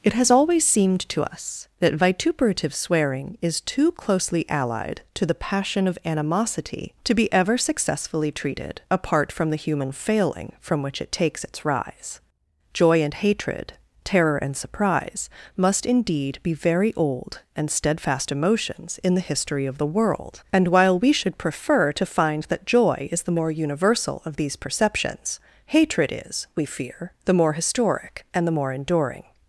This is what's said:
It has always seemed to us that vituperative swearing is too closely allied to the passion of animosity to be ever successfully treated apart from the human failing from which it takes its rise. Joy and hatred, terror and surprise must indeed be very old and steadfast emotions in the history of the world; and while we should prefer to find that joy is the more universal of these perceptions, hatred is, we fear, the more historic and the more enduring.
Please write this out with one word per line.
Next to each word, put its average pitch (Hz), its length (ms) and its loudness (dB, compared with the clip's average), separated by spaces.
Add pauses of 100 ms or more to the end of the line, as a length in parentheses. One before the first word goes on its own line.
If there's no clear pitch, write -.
It 202 100 4
has 240 180 4
always 311 340 6
seemed 190 440 2
to - 120 -2
us - 460 -10 (120)
that 175 140 4
vituperative 185 800 0
swearing 143 680 -2
is 165 220 -2
too 311 300 0
closely 185 580 -2
allied 117 520 -4 (120)
to - 140 -2
the 170 80 0
passion 196 520 -2
of 175 160 -2
animosity 160 1000 -4
to - 100 0
be 208 180 2
ever 185 240 2
successfully 151 760 -2
treated - 580 -8
apart 160 420 0
from 160 200 -2
the 156 100 -4
human 139 300 -2
failing 190 680 -2
from 151 220 -2
which 139 200 -6
it - 100 -8
takes - 320 -2
its - 220 -14
rise. - 540 -4 (540)
Joy 165 300 6
and 147 100 -2
hatred, - 600 -2 (300)
terror 160 340 4
and 139 200 -4
surprise - 720 -2 (260)
must 190 300 2
indeed 165 560 0
be 165 140 -2
very 170 400 2
old 143 460 -2 (140)
and 151 140 -2
steadfast 147 600 -2
emotions 170 720 -2
in 180 100 4
the 180 140 0
history 139 400 -4
of 135 100 -8
the 147 160 -2
world; 202 580 -2
and 185 180 4
while 185 300 6
we 247 140 4
should - 240 0
prefer 170 560 2
to 180 140 -2
find 156 380 0
that - 220 -4
joy 165 460 2
is 170 120 -4
the 170 120 0
more 160 160 0
universal 151 720 0
of 156 140 -8
these 147 180 -2
perceptions, - 840 -2 (260)
hatred 311 440 2
is, - 460 -10
we 160 80 -2
fear, - 480 -10 (140)
the 185 80 4
more 165 180 6
historic - 720 -2 (100)
and 170 140 2
the 165 80 0
more 135 160 -2
enduring. 139 520 -2 (240)